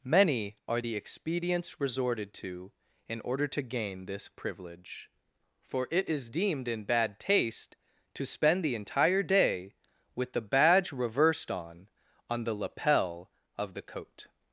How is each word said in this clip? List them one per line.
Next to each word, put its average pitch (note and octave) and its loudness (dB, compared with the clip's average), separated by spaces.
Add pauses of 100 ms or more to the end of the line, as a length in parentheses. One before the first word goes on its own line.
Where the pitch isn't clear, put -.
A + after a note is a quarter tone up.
Many C3 2 (120)
are A#2+ 0
the A#2 -2
expedients F3 -2
resorted B2 0
to, F#2 -8 (380)
in A#2 -4
order C#3 -2
to D3 -2
gain G#2+ -4
this G2 -6
privilege; F2+ -10 (480)
for B2+ -4
it F#3 0
is C#3 -2
deemed C#3+ -2
in A2 -4
bad A2+ 0
taste - 0 (380)
to C#3 -4
spend E3+ 2
the C#3 0
entire D#3 2
day A#2 2 (420)
with B2+ -2
the A#2+ 0
badge D#3 4
reversed B2+ 2
on F2 -8 (400)
on A#2+ -2
the A2 0
lapel G#2 0 (280)
of G2 -4
the G2 -6
coat. - -12 (240)